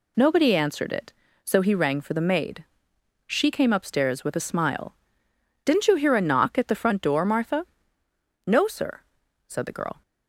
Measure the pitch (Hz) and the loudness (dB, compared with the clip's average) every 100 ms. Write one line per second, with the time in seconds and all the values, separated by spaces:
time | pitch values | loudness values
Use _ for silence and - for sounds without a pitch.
0 | _ - 285 330 285 175 147 - - - | _ 2 2 4 4 2 0 -4 -6 -6
1 | - _ _ _ - 196 190 196 147 139 | -10 _ _ _ 0 2 2 2 0 -2
2 | - 160 170 180 - - - _ _ _ | -4 -2 0 0 -4 -12 -20 _ _ _
3 | _ _ _ - 294 - 254 202 - 143 | _ _ _ -2 -2 2 2 2 -2 -2
4 | 135 131 147 165 - 170 156 - - _ | 0 -2 -4 -6 -4 -2 -2 -2 -10 _
5 | _ _ _ _ _ _ - 359 427 359 | _ _ _ _ _ _ 0 2 2 2
6 | 294 233 165 131 120 - - 220 233 202 | 2 2 2 2 2 0 -2 -2 -2 -2
7 | 147 143 196 220 226 294 359 _ _ _ | 0 0 0 -2 -2 -6 -6 _ _ _
8 | _ _ _ _ - 240 427 - - - | _ _ _ _ 0 2 2 -4 -8 -8
9 | _ _ _ _ _ - - - - - | _ _ _ _ _ -8 -8 -8 -10 -10
10 | _ _ | _ _